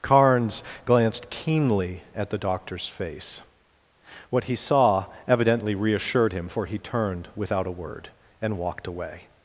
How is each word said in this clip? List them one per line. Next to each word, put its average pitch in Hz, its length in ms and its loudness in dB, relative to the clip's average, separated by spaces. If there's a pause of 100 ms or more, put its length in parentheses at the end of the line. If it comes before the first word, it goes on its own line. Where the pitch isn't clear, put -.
Carnes 131 600 4 (220)
glanced 117 440 2
keenly 107 720 -2 (120)
at 104 160 -6
the 107 60 -2
doctor's 92 520 -6
face. - 540 -10 (880)
What 127 160 0
he 127 100 -2
saw 107 500 4 (220)
evidently 113 480 2
reassured 107 580 0
him 87 140 -6
for 92 200 -6
he 95 120 -8
turned 98 580 -4
without 95 320 -2
a 92 40 -6
word 85 380 -12 (320)
and 107 160 -2
walked 87 300 -6
away. 87 400 -10 (160)